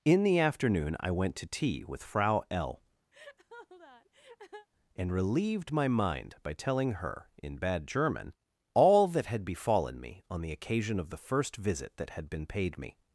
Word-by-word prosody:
In 175 +6 +7
the 185 -4 +5
afternoon 105 - +2
I 90 - -2
went 95 +1 -1
to - - -7
tea - - -2
with - - -11
Frau 105 +1 +2
L, - - -4 2.1
and 90 -1 -3
relieved 160 - 0
my 150 -2 +2
mind 100 - 0
by 75 - -5
telling 130 - 0
her 95 - -8
in 70 -1 -10
bad 90 -4 -2
German - - -1 0.4
all 200 +1 +10
that 165 -3 0
had 110 -1 -4
befallen 85 -7 0
me 60 +11 -14
on 90 -2 -6
the 80 -1 -6
occasion 110 +4 -2
of 80 - -7
the 80 - -10
first 130 - -1
visit 105 -5 -4
that - - -8
had 75 -3 -10
been 75 0 -7
paid 95 0 -3
me. - - -12
100 Hz, 170 wpm, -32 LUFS, 85-135 Hz, 2.1 s, all